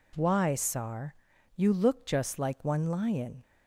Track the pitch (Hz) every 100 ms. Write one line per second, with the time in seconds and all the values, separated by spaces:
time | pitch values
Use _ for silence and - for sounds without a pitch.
0 | _ 151 165 196 175 135 - 131 113 113
1 | 143 - _ _ _ - 202 190 226 269
2 | - 143 131 - 135 135 147 151 165 170
3 | 226 175 120 127 - _